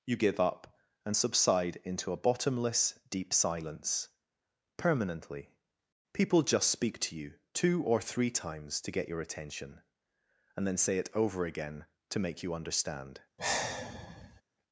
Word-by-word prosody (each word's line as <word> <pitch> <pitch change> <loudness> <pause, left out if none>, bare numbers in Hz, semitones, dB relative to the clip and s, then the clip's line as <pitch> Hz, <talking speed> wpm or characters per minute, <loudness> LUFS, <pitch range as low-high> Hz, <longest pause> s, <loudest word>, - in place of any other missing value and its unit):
You 125 - 0
give 105 -4 +2
up, 90 - -1 0.3
and 105 0 +1
subside 95 -7 +4
into 90 0 -4
a - - -3
bottomless 120 -1 +2
deep 95 -1 -5
silence, 85 -2 +1 0.7
permanently; 90 - -2 0.6
people 180 -5 +4
just - - +4
speak - - -1
to 80 - -1
you 75 0 -10 0.2
two 175 -2 +3
or 115 -3 +3
three 125 -1 -1
times 80 -8 -3
to - - -7
get - - -3
your 85 -1 -5
attention, 75 -3 -9 0.7
and 100 - -2
then 95 -1 -1
say 95 +1 +4
it - - -3
over 100 -5 +1
again 75 -2 -7 0.2
to - - -3
make 85 -5 -4
you 85 -3 -4
understand. 70 -5 -3
90 Hz, 140 wpm, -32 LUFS, 80-115 Hz, 0.7 s, subside